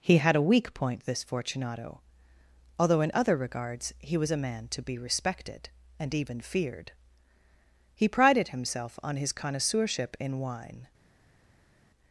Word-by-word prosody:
He 180 -3 +8
had 165 +1 +5
a 150 - +5
weak 230 +8 +4
point 125 -4 -4
this 125 -2 -3
Fortunato 120 -1 -6 0.8
although 170 -2 +5
in 155 - +1
other 230 -7 +4
regards 120 -2 -6
he 170 - -4
was 155 0 0
a 145 -4 -1
man 115 -3 -7
to 135 - -4
be 125 -1 -7
respected 125 - -3 0.3
and 135 - -5
even 130 -6 -3
feared. 150 -2 -4 1.0
He 215 - +3
prided 250 -2 +6
himself 125 -3 -5
on 145 -1 -4
his 140 -1 -1
connoisseurship 145 - 0
in 135 0 -5
wine. 125 0 -9
135 Hz, 145 wpm, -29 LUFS, 125-170 Hz, 1.0 s, He